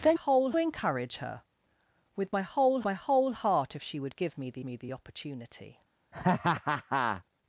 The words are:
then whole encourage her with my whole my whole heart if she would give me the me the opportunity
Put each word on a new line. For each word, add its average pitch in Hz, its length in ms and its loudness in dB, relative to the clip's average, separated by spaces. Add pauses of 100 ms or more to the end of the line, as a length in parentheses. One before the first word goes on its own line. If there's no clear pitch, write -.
then 320 160 6
whole 269 440 4
encourage 180 600 0
her 113 260 -10 (720)
with 196 180 -2
my 196 100 0
whole 262 420 2
my 196 100 0
whole 262 400 2
heart 180 420 0
if 143 80 -10
she - 160 -8
would 135 180 -6
give 139 220 -4
me 131 100 -6
the 127 160 -10
me 123 100 -8
the 123 160 -10
opportunity 120 880 -12 (1700)